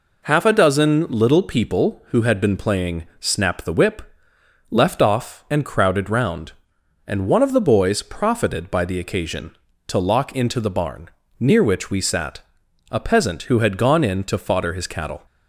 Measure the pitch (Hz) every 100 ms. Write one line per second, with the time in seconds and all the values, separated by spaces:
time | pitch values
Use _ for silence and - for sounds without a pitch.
0 | _ _ - 156 220 214 160 139 151 151
1 | 170 113 113 - - 123 104 90 170 -
2 | _ 120 117 101 104 98 - 98 90 85
3 | 82 _ - - 92 - - 87 208 -
4 | - _ _ _ _ _ _ 110 139 -
5 | 117 104 - - _ 147 143 - 95 95
6 | 98 113 110 82 78 - _ _ _ _
7 | - 101 95 190 269 262 180 107 92 104
8 | - - 208 233 98 80 85 92 90 90
9 | 85 98 82 76 85 _ _ _ - 104
10 | 92 117 139 131 120 123 107 95 82 58
11 | 82 _ _ _ 120 226 143 90 - 98
12 | - 87 71 - _ _ _ _ _ 113
13 | - 226 127 80 - 117 110 95 120 160
14 | 120 95 95 104 - 92 87 90 - -
15 | 76 73 _ _